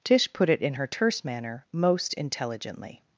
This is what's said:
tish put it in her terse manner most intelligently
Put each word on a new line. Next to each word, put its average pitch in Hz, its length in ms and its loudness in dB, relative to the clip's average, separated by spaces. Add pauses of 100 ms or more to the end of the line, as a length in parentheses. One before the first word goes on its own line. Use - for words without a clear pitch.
tish - 300 4
put 180 160 2
it 160 120 4
in 139 140 0
her 131 140 -4
terse - 380 -2
manner 120 480 -6
most 175 400 2
intelligently 117 880 -8 (160)